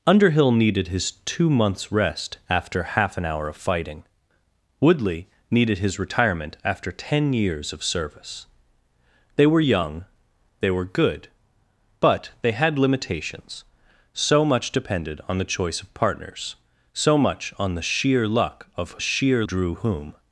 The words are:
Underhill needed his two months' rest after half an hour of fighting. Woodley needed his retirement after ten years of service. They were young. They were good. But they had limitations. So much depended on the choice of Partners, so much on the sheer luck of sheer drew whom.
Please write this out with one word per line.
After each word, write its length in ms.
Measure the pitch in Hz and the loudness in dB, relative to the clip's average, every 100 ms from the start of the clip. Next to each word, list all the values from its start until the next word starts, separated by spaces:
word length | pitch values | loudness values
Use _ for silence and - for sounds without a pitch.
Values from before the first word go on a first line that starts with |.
| - | 6
Underhill 440 | 202 202 151 135 | 6 6 6 4
needed 360 | 117 110 98 85 | 6 4 2 -2
his 240 | 90 - - | -2 -4 -8
two 220 | - - 165 | -10 0 2
months' 440 | 131 107 92 - | 4 2 -2 -4
rest 480 | 107 92 - - - _ | -2 0 -4 -12 -14 _
after 320 | 90 - 92 | -2 -2 -6
half 360 | 85 - 101 - | -2 0 0 -2
an 60 | |
hour 220 | 85 78 76 | -4 -4 -6
of 80 | |
fighting. 480 | - - 87 76 76 - _ _ _ _ _ _ _ | -6 -4 -2 -4 -12 -20 _ _ _ _ _ _ _
Woodley 480 | 147 170 101 82 90 _ _ | 2 4 0 -4 -10 _ _
needed 260 | 117 117 92 | 2 2 2
his 220 | 101 92 | -2 -2
retirement 580 | 92 - 117 85 76 - | -4 0 0 0 -8 -8
after 280 | - 92 95 | -6 -6 -8
ten 420 | - - 147 147 | -12 -4 -2 0
years 380 | 123 101 76 73 | 0 0 -2 -8
of 120 | 78 | -8
service. 640 | - 90 76 - - - - _ _ _ _ _ _ _ _ | -6 -4 -6 -10 -18 -18 -20 _ _ _ _ _ _ _ _
They 100 | - | 2
were 160 | 147 160 | 4 4
young. 460 | 147 98 78 80 92 _ _ _ _ _ | 4 2 0 -8 -14 _ _ _ _ _
They 100 | 98 | -2
were 140 | 92 | 0
good. 420 | 90 - 160 - - _ _ _ _ _ _ _ | -2 0 0 0 -14 _ _ _ _ _ _ _
But 300 | 160 95 - _ | 2 2 -4 _
they 100 | 120 | -2
had 260 | 107 160 143 | 0 0 2
limitations. 880 | 135 131 - 80 - - - - - _ _ _ _ | 2 2 -2 -6 -6 -14 -18 -20 -20 _ _ _ _
So 320 | - - 151 | -6 2 4
much 260 | 151 123 - | 4 0 0
depended 480 | 131 - 92 78 78 - | -4 -2 -4 -4 -10 -4
on 100 | 92 | -4
the 80 | |
choice 360 | 95 - 87 - | -2 -2 -4 -4
of 120 | - | -12
Partners, 640 | - 107 - 80 - - - _ _ _ | -2 -2 -2 -12 -12 -14 -14 _ _ _
so 240 | - - 151 | -2 2 4
much 360 | 120 - - - | 2 0 -10 -4
on 160 | 98 | -4
the 60 | 87 | -2
sheer 440 | - - 135 127 | -4 -2 0 2
luck 420 | 110 113 82 - - - | 2 0 0 -6 -14 -10
of 160 | 87 - | -10 -8
sheer 440 | - - 135 123 | -6 -2 0 0
drew 320 | 107 92 87 | 0 -2 -2
whom. 400 | 87 117 80 76 - _ | -2 -4 -4 -8 -18 _